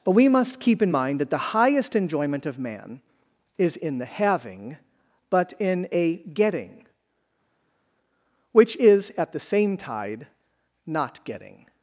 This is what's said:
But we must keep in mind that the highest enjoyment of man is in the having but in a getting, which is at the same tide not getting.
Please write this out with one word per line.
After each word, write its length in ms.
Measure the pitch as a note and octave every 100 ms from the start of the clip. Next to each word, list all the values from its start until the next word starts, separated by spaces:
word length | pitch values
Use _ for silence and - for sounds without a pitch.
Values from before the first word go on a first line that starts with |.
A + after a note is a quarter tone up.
But 80 | -
we 160 | F#3+ C4+
must 320 | C4 B3+ -
keep 220 | A#3+ A3+
in 100 | G3
mind 300 | D3 C3 C#3+
that 100 | C#3+
the 80 | D3
highest 580 | - A3 B3 C#4+ -
enjoyment 500 | A3 F3+ D3+ C#3+ C#3+
of 120 | D3 C3
man 440 | B2+ G#2 G2+ B2 _ _ _ _ _ -
is 180 | F3
in 220 | - E3 C3
the 80 |
having 720 | B2 - G3+ F3+ A#2 F#2 G#2+ D#3 _ _ _ _ _
but 240 | F#3 F3+ -
in 280 | F#3+ F#3 F3+
a 260 | F3 E3+ E3+ -
getting, 540 | D3+ G#3+ E3+ F#2 - _ _ _ _ _ _ _ _ _ _ _ _ _ _ _ _ _
which 240 | A3+ A#3+ -
is 360 | A#3 G3+ G3 -
at 160 | D#3+
the 80 | D#3
same 360 | - G#3 G#3 F#3
tide 500 | - A2 G#2 A2 C#3+ _ _ _ _ _ -
not 380 | D#3 C3 -
getting. 440 | - G2+ G2 G2 _ _